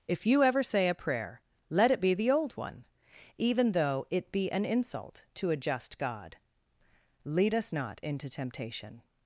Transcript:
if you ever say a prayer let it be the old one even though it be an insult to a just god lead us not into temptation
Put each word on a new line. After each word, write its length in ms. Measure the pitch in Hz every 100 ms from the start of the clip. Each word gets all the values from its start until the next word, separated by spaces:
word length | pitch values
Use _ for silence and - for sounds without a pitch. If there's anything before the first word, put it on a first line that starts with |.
| -
if 180 | 175
you 180 | 208 277
ever 200 | 262 254
say 260 | 262 202 180
a 60 |
prayer 460 | 180 - 120 92 110 _ _ _
let 220 | 165 240
it 100 | 269
be 120 | 185
the 180 | 185 226
old 260 | 294 302 -
one 280 | 123 - - _ _ - - -
even 360 | 233 240 240
though 340 | 180 143 135 -
it 220 | 185 -
be 200 | 196 190
an 140 | 190
insult 600 | 208 233 240 117 - - -
to 160 | - 185
a 60 | 156
just 420 | 147 127 - -
god 380 | 135 110 85 - _ _ _ _ _ _ _ _
lead 300 | 143 156 214
us 180 | 226 220
not 320 | 156 120 -
into 240 | 151 143 139
temptation 760 | - 127 - 113 - 107 117 _ _